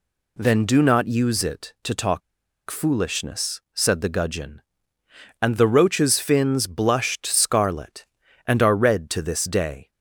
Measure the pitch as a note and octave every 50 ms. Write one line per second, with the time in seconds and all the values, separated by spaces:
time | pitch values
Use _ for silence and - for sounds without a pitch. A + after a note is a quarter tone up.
0 | _ _ _ _ _ _ _ - G#2+ A#2+ A2+ A2 A2 G2+ B2 C#3+ D3+ C#3 A#2+ A#2+
1 | A2+ - A#2 A#2 B2 A#2+ A2+ F#2+ F#2+ D#2+ C#2+ - - - _ _ _ - A2+ -
2 | - G2+ F2 - _ _ _ _ _ _ _ _ _ - - - - D#3 C#3+ A2
3 | F#2 - - - - C#2+ - - - - - - _ _ _ - - A2 G2 E2
4 | G#2 F2+ E2 F#2 E2+ E2+ D#2 E2 D2 C#2+ D2 D2 _ _ _ _ _ _ _ _
5 | _ _ _ - - - _ _ A2+ A#2 A#2 G#2 A#2+ A2 A2+ C#3 E3+ F#3 - -
6 | D3+ C3+ - - - - D3 C#3 C#3 C3+ C3+ C3+ A2 G2 E2 - A2 A2+ A#2 C3
7 | - - - - - - - - - - - A2+ G#2 G2 F2 D#2 D2 _ _ -
8 | _ _ _ _ _ _ _ _ _ - A#2+ A2+ B2 G#2+ G#2 G2+ A#2 B2 A2 F2+
9 | D#2+ D2+ - F#2 D#2 E2+ D#2+ - - F2+ F2+ G2 E2 D2+ C#2 C2+ C#2+ _ _ _